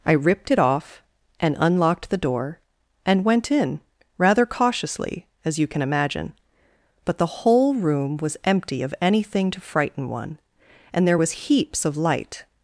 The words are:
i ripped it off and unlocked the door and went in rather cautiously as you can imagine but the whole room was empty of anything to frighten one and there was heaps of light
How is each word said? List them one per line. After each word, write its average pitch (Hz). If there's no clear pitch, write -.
i 160
ripped 160
it 254
off 139
and 156
unlocked 170
the 196
door 135
and 190
went 226
in 156
rather 208
cautiously -
as 156
you 151
can 151
imagine 143
but 175
the 175
whole 247
room 151
was 151
empty 180
of 131
anything 196
to 180
frighten 143
one 117
and 180
there 175
was 165
heaps -
of 147
light 156